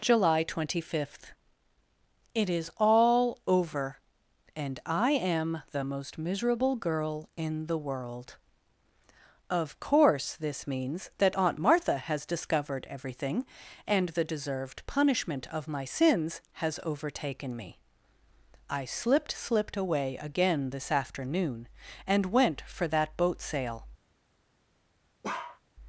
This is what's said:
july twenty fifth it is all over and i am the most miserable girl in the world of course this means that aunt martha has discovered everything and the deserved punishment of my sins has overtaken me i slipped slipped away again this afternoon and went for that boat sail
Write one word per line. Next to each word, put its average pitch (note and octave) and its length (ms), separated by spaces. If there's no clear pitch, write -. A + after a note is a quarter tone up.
july F3 400
twenty D#3+ 400
fifth - 540
it G#3 160
is E3+ 280
all A#3 680
over D3+ 520
and C#3 280
i G3 280
am E3 500
the C#3 120
most C#3 340
miserable A#3 580
girl D#3 600
in D#3 300
the E3 100
world B2+ 600
of E3 280
course C4+ 640
this D3+ 260
means C3+ 520
that F#3+ 180
aunt F#3 240
martha E3+ 400
has D3+ 300
discovered D3 600
everything C#3 560
and F#3 220
the E3 140
deserved C#3 600
punishment A#3+ 680
of D#3 160
my C#3+ 160
sins F3+ 580
has D#3+ 320
overtaken C#3+ 720
me - 240
i C#3 160
slipped - 460
slipped - 440
away D3 460
again D3+ 480
this C3+ 220
afternoon C3+ 760
and G3 260
went A3 360
for - 180
that D#3 320
boat F3+ 240
sail B2 460